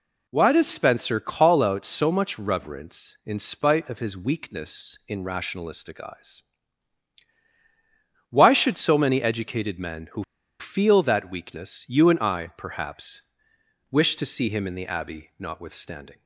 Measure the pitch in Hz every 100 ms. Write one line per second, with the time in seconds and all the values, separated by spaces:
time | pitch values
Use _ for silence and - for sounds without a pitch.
0 | _ _ _ 135 208 302 - - 139 117
1 | - 110 - - 160 165 107 98 - -
2 | 156 190 190 - 104 90 78 69 76 -
3 | - - - 104 - - 147 156 156 113
4 | 113 95 98 165 - 90 78 - - -
5 | _ 101 92 90 - 95 82 76 - 80
6 | - - - - _ _ _ _ _ _
7 | _ _ _ _ _ _ _ _ _ _
8 | _ _ _ 120 185 269 - 180 - 147
9 | 139 131 113 113 113 120 104 90 87 80
10 | 80 - 98 _ _ _ - - 208 202
11 | 131 104 92 90 - 80 90 - - 127
12 | 165 165 107 90 82 - - - 76 -
13 | - - _ _ _ _ _ _ _ 139
14 | 151 - 135 - 113 104 98 90 92 85
15 | 78 78 - _ 98 80 82 - - 76
16 | 71 -